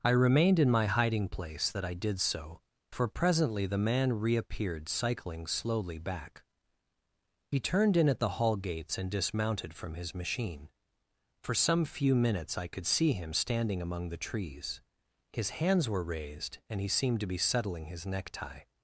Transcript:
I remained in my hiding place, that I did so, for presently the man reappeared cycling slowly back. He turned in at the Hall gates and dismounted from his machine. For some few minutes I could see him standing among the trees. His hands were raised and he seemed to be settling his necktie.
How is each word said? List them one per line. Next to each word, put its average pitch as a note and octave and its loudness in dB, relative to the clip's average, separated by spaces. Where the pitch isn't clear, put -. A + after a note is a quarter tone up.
I B2 4
remained C3 6
in C#3 6
my A2+ 4
hiding A2+ 2
place, D#2+ -4
that F#2+ -4
I F2+ -4
did G2 -2
so, D#2+ -4
for B2 0
presently C#3 2
the G2 0
man B2 2
reappeared G#2+ 0
cycling - -4
slowly G2 -2
back. F2 -8
He C#3 0
turned G3 2
in D#3 6
at C3 2
the - -2
Hall A2+ 2
gates F2+ -6
and F#2+ -2
dismounted G#2+ -2
from E2 -8
his E2+ -6
machine. F2 -6
For - -4
some E3 2
few C#3 2
minutes A2+ 0
I F2+ -4
could F2 -10
see D#3+ 2
him E2 -4
standing A2 0
among F2 -4
the E2 -6
trees. - -6
His A2 -2
hands F3 2
were F#2+ 0
raised D#2 -6
and G#2 -2
he G2 -2
seemed A#2+ 0
to G#2 0
be F#2 -2
settling F#2 -2
his E2+ -8
necktie. F#2 -6